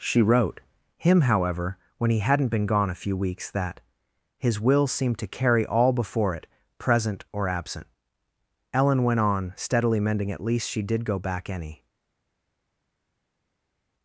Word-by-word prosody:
She 120 - +4
wrote, 115 -4 +3 0.4
him, 180 +1 +5
however, 90 - 0 0.2
when 115 - +1
he 115 -1 +2
hadn't 135 +5 +2
been 110 -3 -1
gone 105 -1 +2
a 90 - -5
few 95 +2 -4
weeks, 95 -1 -4
that 90 -3 -5 0.6
his 115 -4 0
will 140 +5 +4
seemed 125 -4 -1
to 110 - -5
carry 120 +2 +2
all 120 +4 +3
before 110 -4 -1
it, 80 - -10 0.3
present 110 -4 +1
or 100 -1 -2
absent. 90 -2 -5 0.9
Ellen 135 -1 +3
went 120 -1 +2
on 100 -4 0
steadily 120 -2 +1
mending 105 -1 -1
at - - -8
least 115 +2 -1
she 110 - -3
did 115 +3 -2
go 105 -4 -1
back 95 +1 -5
any. 80 -7 -9
110 Hz, 155 wpm, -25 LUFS, 95-120 Hz, 0.9 s, him